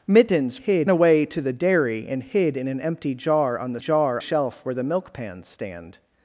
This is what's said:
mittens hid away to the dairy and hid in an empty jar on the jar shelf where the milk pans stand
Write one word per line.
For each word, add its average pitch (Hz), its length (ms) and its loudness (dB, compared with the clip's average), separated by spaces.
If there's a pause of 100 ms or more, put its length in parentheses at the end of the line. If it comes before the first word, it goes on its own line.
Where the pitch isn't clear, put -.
mittens 190 520 4
hid 185 340 0
away 165 360 6
to 151 160 -6
the 131 120 -2
dairy 127 540 0
and 131 160 -4
hid 160 340 0
in 131 100 -4
an 135 140 -4
empty 160 340 -4
jar 139 440 0
on 123 140 -6
the 117 80 -6
jar 143 440 0
shelf 143 440 -4
where 127 120 -6
the 127 100 -4
milk 170 280 -4
pans 92 360 -12
stand 87 500 -12 (260)